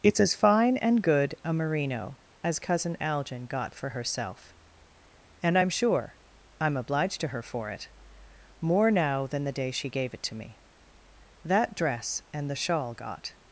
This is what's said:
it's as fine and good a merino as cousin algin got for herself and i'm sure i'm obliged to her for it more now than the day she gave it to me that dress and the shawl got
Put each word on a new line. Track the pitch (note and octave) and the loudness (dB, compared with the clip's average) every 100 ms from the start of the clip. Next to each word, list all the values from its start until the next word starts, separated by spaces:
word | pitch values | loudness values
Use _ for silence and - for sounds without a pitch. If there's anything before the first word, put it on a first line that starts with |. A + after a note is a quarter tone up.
it's | G#3 - | 6 6
as | G3 | 2
fine | - G#3 G#3 A#3+ B3+ | 6 6 6 4 2
and | A3+ A#3 | 2 4
good | F3 D3 C#3 - | 4 4 2 -2
a | E3 | -4
merino | D#3+ D#3+ D#3 C#3+ A#2+ G#2 C3+ _ _ | -2 0 0 -2 -4 -6 -12 _ _
as | E3+ E3+ | -4 -4
cousin | - F3 E3+ E3 | -2 -2 -2 -4
algin | D3+ D3 C3+ B2 B2 | -2 -2 -4 -8 -6
got | C3+ A#2+ | -4 -6
for | - C#3 | -6 -6
herself | A#2 A#2 - G2+ - - - - - - - - - - - | -6 -4 -4 -6 -8 -18 -20 -20 -20 -20 -20 -20 -20 -20 -2
and | E3+ F3+ | 2 4
i'm | F#3 | 2
sure | - A#3+ D#3 G#2+ - - - - - | 2 2 2 0 -14 -20 -20 -20 -2
i'm | D#3 C#3+ | -2 0
obliged | A#2+ C#3+ F#3+ - | 0 0 0 -2
to | D3 | -4
her | A#2+ | -4
for | - A#2+ G#2+ | -6 -8 -6
it | G2+ - - - - - - - - | -10 -12 -20 -20 -20 -20 -20 -20 -6
more | E3 F#3 A3+ | 0 4 4
now | G3+ D3 C3+ C3+ | 4 2 0 -2
than | C#3+ | -2
the | C#3+ C#3 | -2 -2
day | C3 | -4
she | B2+ C3+ | -4 -4
gave | C3+ B2+ | -4 -4
it | - | -6
to | - A2 | -10 -8
me | A2 - - _ - - - - - - | -12 -16 -20 _ -20 -20 -20 -20 -20 -14
that | D#3 G3 A#3+ - | 0 0 0 0
dress | D#3+ A#2 - - - | -2 -2 -6 -8 -8
and | D3+ C#3+ | -6 -4
the | C#3 | -4
shawl | - E3 B2 | -2 -2 -2
got | A#2 A#2 E2+ - - - | -6 -10 -10 -12 -16 -20